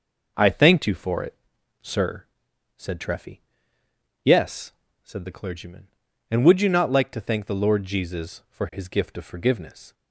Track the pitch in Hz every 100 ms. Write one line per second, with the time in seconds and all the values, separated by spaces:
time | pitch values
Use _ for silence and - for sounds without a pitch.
0 | _ _ _ - 98 - 151 180 - 92
1 | 92 90 92 _ _ _ _ _ - -
2 | - - _ _ _ _ _ _ - 87
3 | - - - - _ _ _ _ _ _
4 | _ _ - 160 92 - - _ _ _
5 | _ 101 90 - 95 85 87 92 98 _
6 | _ _ _ 117 139 185 202 180 139 135
7 | 131 131 - 110 101 98 104 107 92 98
8 | 87 87 80 - _ _ 98 101 92 101
9 | 92 87 - 87 117 110 76 - - _
10 | _